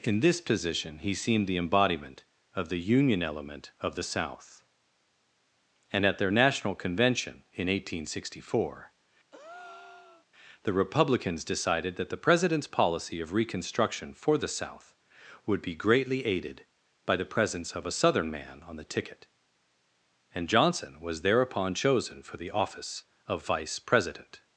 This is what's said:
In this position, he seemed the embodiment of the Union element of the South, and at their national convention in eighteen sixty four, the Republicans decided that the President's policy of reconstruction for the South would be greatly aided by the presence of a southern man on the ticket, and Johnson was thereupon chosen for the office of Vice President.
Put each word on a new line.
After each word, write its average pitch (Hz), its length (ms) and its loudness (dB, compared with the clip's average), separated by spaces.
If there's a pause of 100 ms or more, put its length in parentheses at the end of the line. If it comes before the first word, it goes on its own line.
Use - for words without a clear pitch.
In 107 180 2
this 170 200 4
position, 82 580 0
he 98 140 -2
seemed 107 320 2
the 92 140 0
embodiment 87 640 2 (320)
of 92 140 -2
the 90 100 -2
Union 113 420 4
element 73 480 -6 (100)
of 90 140 -2
the 87 160 -6
South, - 540 -6 (1300)
and 101 140 2
at 95 100 2
their 95 140 2
national 117 420 4
convention 92 680 0 (100)
in 90 160 -2
eighteen 95 380 -4
sixty - 420 -10
four, 85 420 -2 (1700)
the 104 100 -2
Republicans 98 720 2
decided 87 520 -2
that 90 120 -4
the 90 140 -8
President's 160 440 2
policy 85 540 0
of 82 140 -6
reconstruction 110 800 -2
for 151 240 2
the - 100 -2
South - 460 -10 (500)
would 98 160 0
be 87 140 -6
greatly 127 500 2
aided 76 400 -2 (400)
by 92 120 2
the 87 140 -4
presence 95 420 -2
of 82 120 -8
a 82 140 -4
southern 110 320 4
man 69 320 -12
on 80 140 -12
the 76 140 -14
ticket, - 360 -8 (1080)
and 85 140 -4
Johnson 110 500 2
was 82 220 -6
thereupon 98 540 2
chosen 101 480 0
for - 160 -14
the 85 120 -8
office - 540 -4 (220)
of 90 180 -4
Vice 80 340 -2
President. - 640 0 (160)